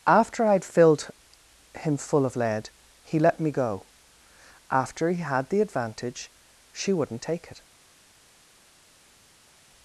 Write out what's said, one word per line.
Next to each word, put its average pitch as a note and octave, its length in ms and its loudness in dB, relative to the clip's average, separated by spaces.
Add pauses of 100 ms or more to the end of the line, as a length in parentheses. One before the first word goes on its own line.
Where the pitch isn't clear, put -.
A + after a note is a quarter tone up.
After A3 380 4
I'd G3+ 200 2
filled D#3+ 440 4 (640)
him D3+ 220 -2
full C#3 280 0
of B2 100 -6
lead, A2 340 -4 (340)
he - 160 -4
let D#3+ 200 2
me D#3 120 -2
go. C#3 360 -4 (840)
After C3+ 400 -2
he F3+ 120 -2
had C3+ 280 -4
the G3+ 120 0
advantage B2 680 -6 (400)
she - 220 -4
wouldn't B2 300 -4
take - 280 -8
it." - 120 -20 (2250)